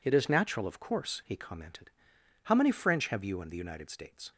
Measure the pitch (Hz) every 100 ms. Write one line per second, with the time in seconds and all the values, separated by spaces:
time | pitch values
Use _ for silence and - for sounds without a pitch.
0 | 135 139 127 151 208 - 95 - - 226
1 | - - - 95 - 85 82 - - _
2 | _ _ _ _ - 233 285 - 185 165
3 | - 107 98 92 80 87 87 80 73 -
4 | - _ -